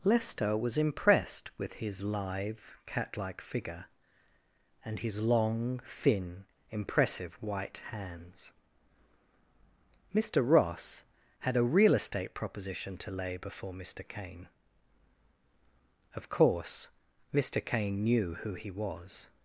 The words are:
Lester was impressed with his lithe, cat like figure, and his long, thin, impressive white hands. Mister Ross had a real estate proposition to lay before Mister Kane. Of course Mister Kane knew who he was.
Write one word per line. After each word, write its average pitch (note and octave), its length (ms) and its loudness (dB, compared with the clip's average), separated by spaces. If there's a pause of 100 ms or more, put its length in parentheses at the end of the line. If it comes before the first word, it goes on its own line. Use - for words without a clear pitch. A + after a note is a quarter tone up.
Lester F3+ 540 2
was A#2+ 220 0
impressed - 800 2
with G2 140 -4
his G2+ 280 -4
lithe, G2+ 560 -2 (300)
cat - 320 -4
like - 240 -6
figure, F2 440 -6 (960)
and G#2+ 160 -6
his G#2+ 200 -4
long, A2+ 640 2
thin, F#2+ 640 0 (240)
impressive G#2 720 0
white G2+ 480 -4
hands. F2+ 640 -10 (1600)
Mister G3 280 2
Ross A#2 600 4 (360)
had B2 180 0
a A#2+ 60 6
real E3 320 6
estate - 400 0
proposition F#2+ 640 -6
to - 120 -8
lay F#2 280 -4
before - 340 -8
Mister F#2 320 -8
Kane. F2+ 440 -10 (1700)
Of - 140 -8
course - 600 2 (420)
Mister C#3 300 0
Kane G#2 420 -2
knew A2 300 4
who - 180 -6
he F#2+ 180 -8
was. F2+ 600 -8 (140)